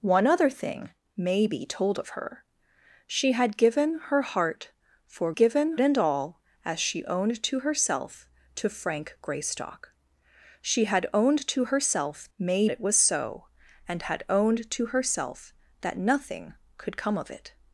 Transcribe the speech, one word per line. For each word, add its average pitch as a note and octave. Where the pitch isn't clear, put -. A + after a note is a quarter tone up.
One A3+
other D#4+
thing -
may F#3+
be G#3+
told F#3+
of -
her. -
She -
had A#3
given D4
her C#4+
heart, -
for -
given D4
and C#4
all, D3+
as D#3+
she -
owned G#3
to C4+
herself, C4
to -
Frank D#3
Greystock. -
She -
had F#3+
owned C4
to B3
herself D#3+
may F#3+
it -
was G#3
so, -
and F3
had -
owned A3
to A#3
herself -
that -
nothing A3
could -
come -
of -
it. -